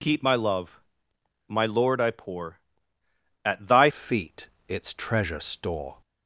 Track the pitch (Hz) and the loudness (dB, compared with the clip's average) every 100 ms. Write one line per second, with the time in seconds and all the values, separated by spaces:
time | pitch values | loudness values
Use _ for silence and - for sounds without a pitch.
0 | - 151 131 127 110 95 87 - _ _ | 0 0 2 2 2 -2 -4 -18 _ _
1 | _ _ _ _ _ 107 110 110 127 127 | _ _ _ _ _ 0 2 2 2 2
2 | 117 - - 90 82 82 _ _ _ _ | 0 -2 -12 -10 -10 -14 _ _ _ _
3 | _ _ _ _ 107 98 101 127 147 - | _ _ _ _ -4 -4 4 6 6 4
4 | - 117 80 - - _ _ 95 - - | -4 -4 -4 -16 -20 _ _ -10 -8 -10
5 | - 113 90 78 - - 95 80 69 - | -4 -2 -2 -6 -8 -8 -8 -8 -10 -16
6 | _ _ | _ _